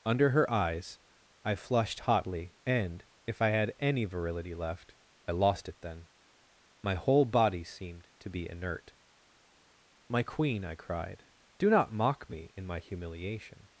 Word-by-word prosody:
Under 130 +5 +5
her 155 0 +5
eyes, 90 -6 -1 0.5
I 105 -1 +1
flushed 115 +1 0
hotly 90 -1 0
and, 100 -9 0 0.2
if 115 0 -5
I 110 - +6
had 110 -1 +2
any 140 -5 +2
virility 85 -2 -5
left, 85 +1 -7 0.3
I - - -1
lost 100 +1 +2
it - - -15
then; 85 -1 -12 0.8
my 100 -1 +1
whole 135 +11 +6
body 110 -7 +3
seemed 85 0 -12
to 120 -5 -11
be 90 -2 -6
inert. 85 0 -7 1.2
"My 120 0 +2
queen," 125 -8 -1
I 80 -2 -8
cried, - - -7 0.3
"do 200 - +5
not 210 - +6
mock 130 +6 +1
me 80 0 -12
in 95 - -10
my 85 -2 -6
humiliation. 90 +4 -9
95 Hz, 150 wpm, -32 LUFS, 85-115 Hz, 1.2 s, I